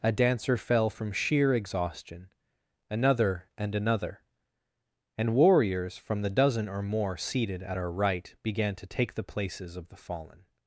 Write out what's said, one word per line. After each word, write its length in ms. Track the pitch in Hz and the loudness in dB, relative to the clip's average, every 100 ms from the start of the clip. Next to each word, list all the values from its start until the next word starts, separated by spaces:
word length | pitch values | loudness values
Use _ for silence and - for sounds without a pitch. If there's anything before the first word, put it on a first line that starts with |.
A 80 | 113 | 0
dancer 460 | 107 123 123 - 123 | 2 2 2 0 0
fell 320 | - 120 110 | 2 2 2
from 220 | - 110 | -2 -6
sheer 420 | 98 - 147 139 | -4 0 2 4
exhaustion, 800 | 123 101 92 87 - - 85 95 _ _ _ _ _ _ | 2 0 -2 -2 -4 -14 -16 -16 _ _ _ _ _ _
another 600 | 110 131 120 104 90 - | 0 2 4 2 2 -8
and 200 | - 104 | -6 -2
another, 480 | 104 107 110 90 - _ _ _ _ _ _ _ _ _ - | 0 0 0 -2 -8 _ _ _ _ _ _ _ _ _ -2
and 180 | 117 117 | 0 6
warriors 640 | 175 180 104 92 90 - | 6 6 4 0 -4 -10
from 240 | - 104 | -4 -2
the 80 | 101 | 0
dozen 400 | 98 139 117 104 | 2 2 2 -2
or 120 | 98 | -4
more 360 | 101 110 101 90 | -2 -2 -2 -4
seated 440 | - 131 107 92 | -4 -2 -2 -4
at 160 | 92 92 | -4 -4
our 140 | 87 | -4
right 460 | 87 101 92 - _ | 0 0 0 -6 _
began 320 | 113 104 104 95 | -4 -2 -2 -4
to 100 | 98 | -8
take 300 | - 120 - | -2 -2 -2
the 80 | |
places 520 | - - 98 - 90 87 | -6 -6 -6 -6 -10 -10
of 120 | 85 | -12
the 80 | - | -18
fallen. 500 | - 85 80 78 _ _ | -10 -10 -10 -18 _ _